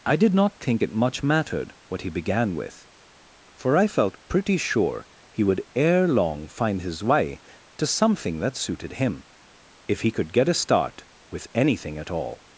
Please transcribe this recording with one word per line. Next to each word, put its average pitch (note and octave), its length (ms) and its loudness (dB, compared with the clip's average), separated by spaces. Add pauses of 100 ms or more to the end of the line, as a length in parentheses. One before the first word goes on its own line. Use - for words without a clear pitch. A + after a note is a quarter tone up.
I B2+ 120 2
did F#3 180 4
not G3 260 2
think A#2 240 0
it F2+ 120 -2
much A#2+ 300 0
mattered C#3+ 520 0 (140)
what F#2 140 -6
he F#2+ 60 -6
began F#2+ 460 0
with, - 320 -10 (640)
for C3 220 0
I G3 100 4
felt A#2 300 0 (140)
pretty G3 260 2
sure D2 520 -2 (220)
he - 140 -2
would F#2+ 180 2 (140)
ere F3 320 2
long E2 400 0
find G#2 340 -2
his F2+ 220 -6
way A2 380 0 (360)
to - 80 -2
something D3 540 0
that A2+ 160 -2
suited - 380 -8
him, A2 320 -4 (640)
if G2+ 120 0
he A2 100 0
could E2 200 -4
get A#2+ 160 2
a F3 60 0
start E2+ 500 0 (260)
with - 240 -12
anything A2+ 440 0
at D2+ 140 -10
all. C2+ 340 -6 (120)